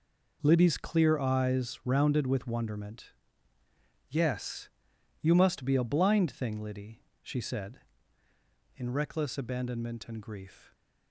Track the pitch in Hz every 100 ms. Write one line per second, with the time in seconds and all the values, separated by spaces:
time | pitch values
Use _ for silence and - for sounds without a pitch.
0 | _ _ _ _ 147 165 175 - - 165
1 | 160 156 131 131 127 131 123 - 123 135
2 | 147 147 131 131 123 117 113 104 104 110
3 | - _ _ _ _ _ _ _ _ _
4 | _ 143 165 104 - - - _ _ _
5 | _ _ 156 175 185 - 127 131 120 147
6 | 190 214 170 - 120 107 107 104 104 110
7 | _ _ - 123 - 117 98 127 _ _
8 | _ _ _ _ _ _ _ - 123 131
9 | 147 160 147 - 117 127 123 117 117 117
10 | - 113 107 104 95 - - _ _ _
11 | _